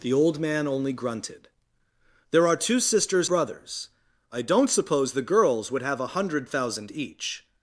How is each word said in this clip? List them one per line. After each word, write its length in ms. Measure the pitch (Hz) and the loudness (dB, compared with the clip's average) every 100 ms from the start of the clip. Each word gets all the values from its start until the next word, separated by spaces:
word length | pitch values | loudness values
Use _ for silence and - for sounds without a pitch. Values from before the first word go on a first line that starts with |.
The 120 | 123 | 2
old 260 | 135 160 147 | 4 2 2
man 280 | 156 151 147 | -2 -2 -2
only 260 | 135 135 | -2 -4
grunted. 560 | 123 123 113 - 80 _ _ _ _ _ _ _ _ _ | -4 -6 -6 -10 -16 _ _ _ _ _ _ _ _ _
"There 160 | 160 170 | 4 4
are 100 | 165 | 2
two 220 | - 247 | 2 2
sisters 500 | - 214 - 185 | 2 2 2 0
brothers. 640 | 170 175 131 - - - - _ _ _ _ | 2 0 0 -6 -12 -14 -14 _ _ _ _
I 100 | 123 | -8
don't 280 | 123 196 277 | 2 2 4
suppose 420 | - - 147 131 | 2 0 0 0
the 100 | 139 | -2
girls 500 | 123 202 175 117 104 | 2 4 4 2 -2
would 100 | 131 | -4
have 180 | 131 131 | -2 -4
a 80 | 127 | -4
hundred 400 | 180 196 151 123 | -4 -2 -2 -2
thousand 440 | 139 123 107 104 | -4 -2 -6 -10
each." 540 | 156 131 - - - _ _ | -10 -10 -8 -10 -10 _ _